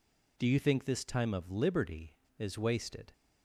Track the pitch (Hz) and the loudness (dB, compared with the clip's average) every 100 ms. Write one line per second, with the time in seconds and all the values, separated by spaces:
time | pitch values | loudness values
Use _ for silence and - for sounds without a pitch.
0 | _ _ _ _ 123 135 147 135 - 123 | _ _ _ _ 2 4 4 2 0 -4
1 | - 127 117 95 85 98 160 175 107 80 | -2 -2 0 -2 -2 0 2 2 -2 -6
2 | 80 _ _ - 104 107 113 120 - - | -12 _ _ -8 -6 0 0 0 -4 -12
3 | - _ _ _ | -16 _ _ _